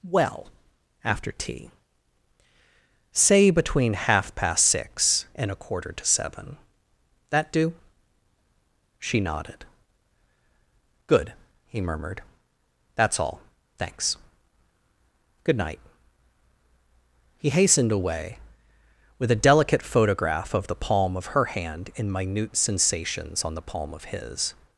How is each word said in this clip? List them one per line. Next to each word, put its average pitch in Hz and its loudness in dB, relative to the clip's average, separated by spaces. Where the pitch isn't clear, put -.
"Well, 170 0
after - -2
tea. - -12
Say 196 6
between 139 2
half 101 2
past 85 0
six - 0
and 101 -4
a 98 -6
quarter 82 -8
to - -14
seven. - -4
That 151 0
do?" 165 0
She - -2
nodded. 78 -6
"Good," 113 2
he 113 -6
murmured. 82 -6
"That's 110 2
all! - -4
Thanks. - -6
Good 147 2
night!" 80 -4
He 151 -2
hastened 147 4
away, 90 -4
with 120 -2
a 107 2
delicate 143 6
photograph 90 2
of 101 -2
the 87 -4
palm 95 -2
of 90 -10
her 135 0
hand 85 -8
in 107 -4
minute 95 -4
sensations 82 -2
on 80 -6
the 82 -10
palm 78 -8
of - -14
his. - -8